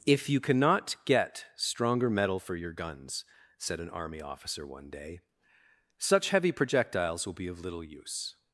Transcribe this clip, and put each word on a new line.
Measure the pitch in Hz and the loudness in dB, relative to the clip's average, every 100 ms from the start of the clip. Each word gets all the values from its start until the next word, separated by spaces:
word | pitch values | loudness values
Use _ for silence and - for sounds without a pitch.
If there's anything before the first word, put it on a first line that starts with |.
"If | - 139 - | 6 4 4
you | 139 | 0
cannot | - 131 147 190 - - | 4 4 6 4 0 -8
get | - 127 87 - - | 2 4 4 -6 -16
stronger | - - - 117 123 120 | -6 -6 0 2 4 2
metal | 104 101 95 | 4 2 0
for | - | -4
your | 85 85 | -6 -6
guns," | 85 82 69 65 - - _ _ _ | -6 -8 -8 -10 -10 -12 _ _ _
said | - 82 | -6 -6
an | 85 | -6
army | 90 82 78 | -6 -8 -8
officer | 73 69 - - 71 | -10 -10 -8 -10 -10
one | 67 71 | -14 -14
day, | 71 76 87 _ _ _ _ _ _ _ _ | -12 -12 -14 _ _ _ _ _ _ _ _
"such | - 196 - | 2 2 4
heavy | 196 175 | 2 2
projectiles | - 135 135 117 95 85 85 101 | 0 2 4 2 0 0 -2 -6
will | |
be | 87 90 | -6 -8
of | 87 | -6
little | 87 85 | -8 -8
use." | 78 71 - - - - _ | -12 -16 -12 -10 -10 -14 _